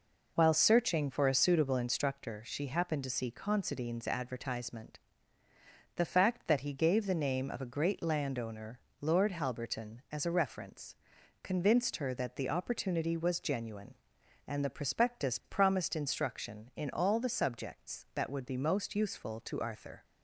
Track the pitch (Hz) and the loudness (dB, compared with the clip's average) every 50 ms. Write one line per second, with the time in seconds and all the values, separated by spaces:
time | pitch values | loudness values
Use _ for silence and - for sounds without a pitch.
0 | _ _ _ _ _ _ _ - 165 160 156 - - - 220 240 233 - - 156 | _ _ _ _ _ _ _ 6 6 6 6 6 6 6 6 6 6 2 0 0
1 | 147 139 - - 143 135 135 - - 180 180 160 147 131 131 127 120 120 - - | 0 0 2 2 2 4 4 4 4 4 6 4 4 2 2 0 0 0 0 0
2 | - 143 - _ - 120 107 104 113 - - - 143 131 127 170 180 - 160 143 | 0 -2 -2 _ -8 -8 -8 -8 -10 -10 -6 -6 -6 -2 0 -2 0 0 0 -2
3 | 131 131 - - 127 120 - - - 208 208 208 - - 143 127 123 120 120 117 | -2 -4 -4 -2 -4 -4 -6 -6 -2 0 0 0 0 -2 -4 -4 -2 -4 -4 -4
4 | - - 76 123 123 120 131 123 - 135 123 123 120 - - 113 110 - - - | -2 -2 -2 -2 -2 -6 -8 -6 -4 -4 -4 -4 -6 -6 -8 -10 -10 -12 -18 -20
5 | _ _ _ _ _ _ _ _ _ _ _ _ - - - - _ _ _ - | _ _ _ _ _ _ _ _ _ _ _ _ -20 -20 -20 -20 _ _ _ -2
6 | 175 - - 190 190 233 - - _ - 156 135 127 147 139 135 165 165 190 226 | -2 2 4 4 4 4 2 -2 _ 2 2 2 2 -4 0 2 4 4 4 4
7 | 202 196 185 165 147 135 131 131 135 139 - 123 127 120 117 143 151 190 202 - | 2 2 0 2 2 2 2 0 0 -2 -4 -6 -6 -6 -2 0 0 0 0 0
8 | 160 165 156 151 143 139 135 123 117 113 110 107 110 110 123 - _ _ _ _ | -2 0 0 0 0 0 -2 -2 -4 -4 -6 -8 -8 -10 -10 -14 _ _ _ _
9 | 139 151 165 180 202 214 185 165 156 131 120 120 117 - - - 110 107 110 120 | 0 2 4 4 4 2 0 0 -2 -2 0 -2 -4 -4 -4 -6 -6 -8 -10 -14
10 | _ _ - 151 - 170 170 175 151 - - - 92 98 - - - - - _ | _ _ -6 -4 -2 0 2 2 0 0 -2 -12 -12 -12 -12 -16 -16 -18 -18 _
11 | _ _ - - - _ _ _ - - 185 180 170 202 233 247 233 - - - | _ _ -20 -20 -20 _ _ _ -4 -2 -2 4 6 6 6 6 4 0 -4 -4
12 | 147 131 127 120 127 120 _ - 135 - - 170 - - 233 - - 196 175 170 | -4 -4 -2 -2 -4 -4 _ -2 -2 0 0 -2 -2 -2 -4 -2 0 0 0 0
13 | 156 165 170 165 160 175 170 - - - 135 117 117 113 107 101 101 - 127 _ | 0 0 -2 2 0 0 0 0 -2 -2 -2 -2 -2 -6 -8 -10 -12 -14 -16 _
14 | _ _ _ _ _ _ _ _ _ - 143 143 143 135 - - 143 - - - | _ _ _ _ _ _ _ _ _ -6 -2 -2 -2 -2 -2 -4 -6 -4 2 2
15 | 233 233 - _ - 131 - - _ _ - - 196 190 190 190 175 - - 156 | 0 0 2 _ -2 -2 -2 -4 _ _ 2 2 2 4 4 0 -2 -2 -4 -4
16 | 147 139 - - 151 123 - - - - 104 107 110 120 _ - 151 139 - - | -4 -4 -2 -2 -2 -2 -2 -8 -10 -10 -10 -12 -14 -14 _ -6 -6 -4 -2 0
17 | 175 196 214 233 240 247 - - 165 135 117 - 117 85 - _ _ - - - | 0 2 2 0 -2 -2 0 0 0 -2 -2 -4 -8 -10 -10 _ _ -14 -14 -14
18 | - _ _ 151 131 - 135 139 127 - 131 123 135 151 180 208 - - - 202 | -14 _ _ -4 -4 -2 -4 -6 -4 -2 -2 0 2 2 2 0 -2 -2 0 0
19 | 214 202 - - - 113 110 113 _ - - - - 117 110 - - - - 117 | 0 0 -2 -6 -6 -6 -6 -6 _ -4 -4 -2 -2 -4 -6 -8 -12 -14 -14 -14
20 | _ _ _ _ | _ _ _ _